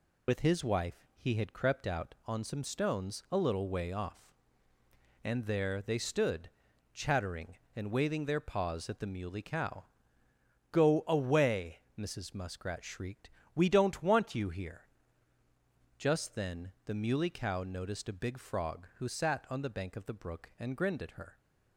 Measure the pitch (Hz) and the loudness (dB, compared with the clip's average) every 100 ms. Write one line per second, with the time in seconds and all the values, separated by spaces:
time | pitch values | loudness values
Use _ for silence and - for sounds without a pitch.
0 | _ _ - 123 151 175 127 98 87 - | _ _ 0 4 4 4 2 2 2 -6
1 | _ _ 131 110 104 - 131 139 101 85 | _ _ 0 0 0 2 2 2 -2 -2
2 | - - - 110 110 143 139 - 202 107 | -4 -10 -4 -4 -2 -6 -6 -2 0 0
3 | 95 - - 190 156 98 98 92 85 95 | -4 -8 -4 0 2 2 0 -2 -2 -4
4 | 92 - - _ _ _ _ _ _ _ | -6 -10 -20 _ _ _ _ _ _ _
5 | _ _ - 120 107 104 98 98 101 113 | _ _ -4 -2 0 0 0 -2 -2 -2
6 | - - 208 82 85 _ _ _ _ - | -2 0 0 0 -8 _ _ _ _ -6
7 | - 139 101 85 85 - _ 110 104 117 | 2 2 2 -6 -8 -16 _ -8 -2 2
8 | 147 156 147 151 - 104 87 82 - 104 | 2 0 -2 -4 -2 -2 0 -2 -6 -6
9 | 101 92 90 98 - 156 135 - - _ | -6 -4 -6 -6 -4 -4 -4 -6 -18 _
10 | _ _ _ _ _ _ _ 165 156 151 | _ _ _ _ _ _ _ 6 8 8
11 | - 156 127 156 135 104 85 - _ - | 4 2 6 6 6 4 -4 -12 _ -8
12 | 101 - 92 98 90 - 95 85 - - | -6 -6 -8 -8 -8 -6 -6 -6 -8 -8
13 | 92 98 - - - 151 180 196 196 - | -8 -10 -18 -20 -8 2 6 8 6 2
14 | 165 226 196 120 98 87 85 - _ _ | 4 4 4 -2 -2 -2 -8 -10 _ _
15 | _ _ _ _ _ _ _ _ _ _ | _ _ _ _ _ _ _ _ _ _
16 | 135 131 - - 92 87 90 - - 104 | 0 0 -2 -4 -4 -4 -10 -12 -6 -2
17 | 110 135 175 - 110 92 95 92 92 104 | 0 2 0 -2 -2 -2 -4 -4 -4 -6
18 | - 95 123 127 - 101 80 85 92 - | -8 -6 -6 -6 -6 -2 -2 -6 -14 -8
19 | 127 - 160 143 - 131 139 101 92 110 | -8 -2 -2 -2 -4 -6 -4 -6 -6 -8
20 | - 107 87 82 - _ 120 131 190 165 | -10 -8 -8 -10 -12 _ -8 -2 -2 -2
21 | 85 - 87 - _ _ _ | -8 -10 -16 -18 _ _ _